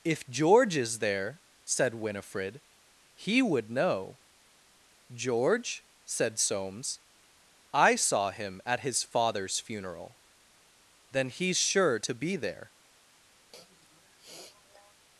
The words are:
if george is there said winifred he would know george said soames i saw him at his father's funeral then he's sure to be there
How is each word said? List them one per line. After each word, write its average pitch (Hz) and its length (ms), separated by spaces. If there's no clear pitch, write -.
if 160 240
george 170 480
is 113 220
there 104 460
said 127 300
winifred 104 680
he 233 280
would 135 280
know 120 500
george 127 720
said 113 340
soames 98 640
i 190 220
saw 104 360
him 95 340
at 123 160
his 131 220
father's 107 560
funeral 92 600
then 131 200
he's 180 260
sure 160 420
to 120 180
be 151 200
there 101 380